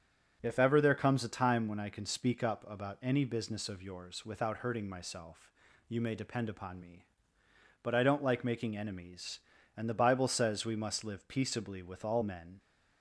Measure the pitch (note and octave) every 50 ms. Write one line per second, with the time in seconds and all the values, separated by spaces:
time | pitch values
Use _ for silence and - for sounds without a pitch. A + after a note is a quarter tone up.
0 | _ _ _ _ _ _ _ _ - A#2 - - B2+ C3+ C#3+ D3+ C#3+ C#3+ C3+ -
1 | - C3+ C3+ B2+ A2+ A#2 - - B2+ B2 A#2+ A#2 A2+ G#2+ G#2+ G#2 G#2 G2+ - -
2 | G#2 - - - - B2 A#2+ - B2+ A2+ G#2 - - - G#2+ F#2+ G#2 G2 G2 _
3 | B2+ B2+ C3+ C#3+ C#3 A#2 A#2 A2+ G2+ - A2+ G2+ - - G#2 F#2 F#2 G2 F#2 F2+
4 | F2+ F2+ F2+ - - A2 G#2+ - A#2+ A2 G#2+ - - B2 A#2 A2+ G#2 G2 F#2 F2+
5 | F2 - - F2+ E2 E2 D#2+ - - - _ _ _ _ - _ _ _ A#2 A#2
6 | A#2 A2+ A2 G2+ G#2 - - A#2+ A#2 G#2+ G2+ - G#2 F#2 F2+ F#2 F2+ F2 F2 F2
7 | _ _ _ _ _ _ _ _ _ _ _ _ _ - _ _ - A#2+ A#2 A#2+
8 | B2 C3+ C#3+ D3 D3 C3+ B2 - - B2 A#2 - - A2+ G#2+ G2+ G#2+ G#2+ G2 F2+
9 | F2 F2 F2+ F2 - - - - _ _ _ - - _ _ A2+ A2 A2+ A2+ -
10 | A#2+ B2 C3 B2+ C3 B2 - - B2 A2 G#2+ G2 - A2+ A2+ G#2+ A2 G#2 - -
11 | - G#2+ G2+ F#2 _ _ - C3+ C3 - - A#2+ G2 G2 G2 F#2 F2+ F2 F#2 -
12 | - G#2+ A2+ A#2+ A2 G2+ F#2 E2+ E2 E2+ F#2+ G2+ _ _ _ _ _ _ _ _